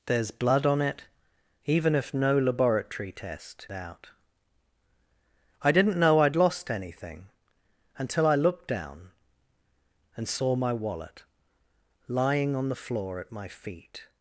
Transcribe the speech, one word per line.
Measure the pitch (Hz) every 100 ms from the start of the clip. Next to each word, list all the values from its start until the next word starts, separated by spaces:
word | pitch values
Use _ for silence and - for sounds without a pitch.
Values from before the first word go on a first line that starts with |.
There's | - 120 110
blood | - 123 135
on | 143 143
it, | 143 - - _ _ _ _ _
even | - 160 156
if | 147 -
no | 135 135 139
laboratory | 127 123 127 107 - - 98
test | - 95 76 - - -
out. | 98 87 82 - _ _ _ _ _ _ _ _ _ _ _ _ _ _ _
I | 143
didn't | 160 202 175
know | 165 156
I'd | 147 156
lost | 180 - -
anything | 107 90 - 90 80 95 _ _ _ _ _ _ -
until | 131 - 160
I |
looked | 143 165 175 -
down | 110 73 76 90 _ _ _ _ _ _ _ _ _ _
and | - 113
saw | - 131
my | 127 123
wallet | 117 107 85 80 - _ _ _ _ _ _ _ _ -
lying | 123 131 143 143
on | 135 135
the |
floor | 127 - 120 95 90
at | -
my | 107 98
feet. | - - 85 - - - _